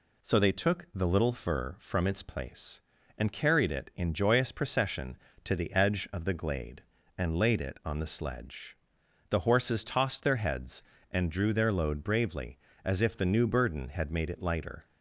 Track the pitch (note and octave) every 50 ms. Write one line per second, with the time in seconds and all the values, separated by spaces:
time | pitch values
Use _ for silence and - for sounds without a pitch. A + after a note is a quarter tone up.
0 | _ _ _ _ _ - B2 G#2+ G2+ G2 F#2 - - E3 F3+ - - _ - F#2+
1 | F#2 F2 F2+ G2 A2+ B2 B2 - - F2+ D#2 C2+ B1 C2+ - - - - - F#2
2 | F2 G2 G2 - - - - D2 B1+ A#1+ - - - - - - _ _ _ _
3 | _ _ _ - A2 A2 - - - D3 E3 D#3+ A2+ D#2 D2 C2+ - - _ -
4 | F2+ E2+ D#2+ - G2+ G2+ A#2 B2+ C3 - - - C#3+ - - C3 G#2+ F#2 - -
5 | C2+ B1+ B1 - _ - _ - _ - G2 E2+ F2 - - F#2+ G2 G2+ G#2 G2
6 | - - - F2 E2 F#2+ F2+ E2 - D#2 C#2+ C2 A#1+ A#1+ A#1+ - - _ _ _
7 | _ _ _ - F#2 E2 D#2+ E2+ G#2+ A#2+ A#2 D#2 C#2+ C2 - - _ D#2+ D2+ D2+
8 | D#2+ D#2 - - D#2+ C#2 B1 A#1+ A1+ - - - - - - _ _ _ _ _
9 | _ _ _ _ _ _ A2+ G2 - A2+ A#2+ B2 - - A#2 G#2 - - - B2+
10 | C3+ C3 - - - - C3+ A#2+ G#2 D#2 C2+ B1 B1+ B1+ - - - - _ _
11 | _ _ - F#2 F2+ E2 D2+ F#2 G2+ A2 G#2 A2 A2 A2+ G2+ F2 D#2+ D2+ D2+ D2
12 | D2 G2+ G#2+ A#2 A#2+ F#2 D#2+ D2 B1+ A#1 - _ _ _ _ _ - F#2 F#2+ F2+
13 | A2+ A2 - - F#2+ F2+ G2 A2+ A#2+ A2+ A#2 B2 B2 A2 D#2 D2 C2 C#2 D2 F2
14 | D#2+ C#2+ E2+ E2+ D#2+ D#2 D#2+ - F#2 F2 E2+ D#2+ - - - - - _ _ _